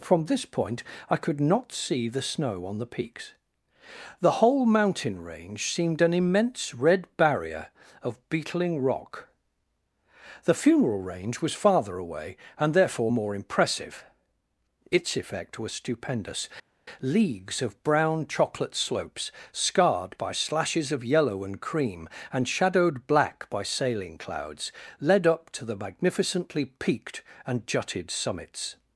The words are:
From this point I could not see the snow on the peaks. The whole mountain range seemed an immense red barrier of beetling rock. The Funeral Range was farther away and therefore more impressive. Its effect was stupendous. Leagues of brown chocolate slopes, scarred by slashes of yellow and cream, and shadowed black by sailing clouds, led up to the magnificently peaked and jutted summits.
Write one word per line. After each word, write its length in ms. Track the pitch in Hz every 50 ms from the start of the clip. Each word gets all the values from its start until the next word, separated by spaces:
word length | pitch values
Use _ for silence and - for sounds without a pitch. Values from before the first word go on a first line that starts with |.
From 240 | - - 185 165 156
this 200 | 160 277 - -
point 380 | _ - - 101 90 120 120 - - - - - -
I 80 | 165
could 220 | - - - 156 143
not 320 | 147 147 185 247 - -
see 380 | - - - - 160 127 117 117
the 140 | 113 131 127
snow 420 | - - - 151 123 101 90 87
on 140 | 95 104 104
the 80 | -
peaks. 460 | - - - - - _ - - - - _ _ _ _ _ _ _ _ _ - - - - - - - _
The 180 | 175 165 -
whole 280 | - 220 233 277 277 254
mountain 560 | 226 214 214 208 196 175 - - 123 98 90
range 500 | 85 85 80 78 82 92 107 101 - -
seemed 300 | - - 170 165 165 156
an 120 | 170 170 170
immense 600 | 180 180 180 180 202 226 247 - - - - -
red 340 | 117 127 160 185 190 175 _ _
barrier 500 | - 165 151 135 98 82 80 80 76 - - _ _ - - - -
of 260 | - 131 117 _ _ _
beetling 500 | 165 165 147 - - 175 175 175 170 147
rock. 480 | 127 131 107 - - - - - - _ _ _ _ _ _ _ _ _ _ _ _ _ _ _ _ _ _ - - - - - _
The 100 | - 165
Funeral 460 | - - 285 330 302 226 131 104 98
Range 380 | 92 92 87 90 92 110 120 -
was 140 | 165 147 -
farther 440 | - - 208 190 165 110 98 90
away 380 | 92 90 85 80 76 78 87 - _ - - -
and 160 | - 151 156 151
therefore 380 | 185 185 - - - 117 110
more 260 | 120 117 104 104 101
impressive. 680 | 98 95 _ - - 175 - - - - - - - - - _ _ _ _ _ _ _ _ _ _ _ _ _ _ _ -
Its 280 | - 175 - - -
effect 420 | 127 - - - 92 87 _ - -
was 140 | 110 101 -
stupendous. 760 | - - - 120 - - - 131 113 90 - - - - - - - _ _ _ _ _ - - -
Leagues 600 | - 131 151 220 220 170 117 95 95 110 - -
of 200 | 131 110 - _
brown 440 | _ 151 151 151 160 160 160 160 143
chocolate 480 | - - - 151 - - - 139 - -
slopes, 560 | - - - 127 98 85 80 _ - - - - - - -
scarred 640 | - - - - - - 180 165 117 90 92 95 - -
by 140 | 107 95
slashes 580 | 98 - - - 151 156 156 - - 170 151 131
of 140 | 151 127 123
yellow 380 | 120 143 160 151 123 101 95
and 180 | 98 98 98 -
cream, 460 | - - - 160 139 110 92 82 80 - - - - -
and 160 | - 131 127 -
shadowed 580 | - - 185 185 180 185 175 175 147 123 _
black 420 | - 147 151 131 - - _ - _
by 140 | - 101
sailing 560 | 101 - - - 139 127 117 104 92 85 80 78
clouds, 540 | - - 85 76 73 78 76 - - - - - - - - _
led 260 | 139 151 190 208 165
up 240 | 165 165 160 - -
to 120 | - - 120
the 120 | 110 107
magnificently 920 | 92 104 98 90 _ 175 180 - - 185 - - 180 175 _ - 156 135
peaked 560 | - _ _ - - 151 107 _ - - - _ - - - -
and 200 | - 123 117 104
jutted 440 | - - 127 107 - - 95 85 -
summits. 680 | - - - 127 98 82 73 - - - - - - _ _ _ _